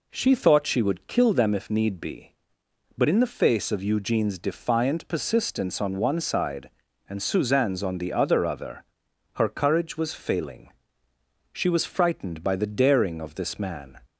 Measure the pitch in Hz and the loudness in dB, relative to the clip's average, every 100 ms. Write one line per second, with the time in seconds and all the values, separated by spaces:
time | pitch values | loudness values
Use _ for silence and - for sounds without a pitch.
0 | _ - 254 269 - 147 - - 98 90 | _ -2 2 4 6 6 4 0 2 0
1 | - - 247 143 107 101 - 107 110 90 | -2 2 4 4 2 0 0 0 0 -2
2 | 80 60 - _ _ _ _ _ _ - | -8 -10 -16 _ _ _ _ _ _ -2
3 | 123 202 240 - 160 113 - 101 101 107 | 2 2 0 2 2 2 0 -4 0 -2
4 | 101 113 107 92 101 - - 117 127 165 | 0 0 0 -2 -6 -6 -2 0 0 -2
5 | - 160 - 226 - - 92 - 101 95 | -6 -6 0 -2 -2 -4 -4 -2 -4 0
6 | 117 165 - 98 78 69 67 _ _ _ | 0 -2 -2 -2 -2 -6 -12 _ _ _
7 | _ 101 - 190 123 139 110 92 95 92 | _ -8 -2 -2 2 2 0 -2 -4 -4
8 | 87 82 147 143 85 69 67 62 _ _ | -2 -2 2 2 0 -4 -8 -12 _ _
9 | _ _ _ - 110 - 143 165 165 - | _ _ _ -2 -2 2 0 0 -2 -6
10 | 160 - - 92 76 60 57 _ _ _ | -6 -6 -2 -2 -2 -12 -20 _ _ _
11 | _ _ _ _ _ - 180 170 - - | _ _ _ _ _ -4 -2 -2 -2 0
12 | 175 165 90 80 92 95 104 104 131 139 | 0 0 -6 -4 -2 -2 -2 2 4 4
13 | 95 82 78 78 90 - 98 80 67 65 | 2 -2 -8 -6 -8 -6 -6 -8 -14 -20
14 | - | -20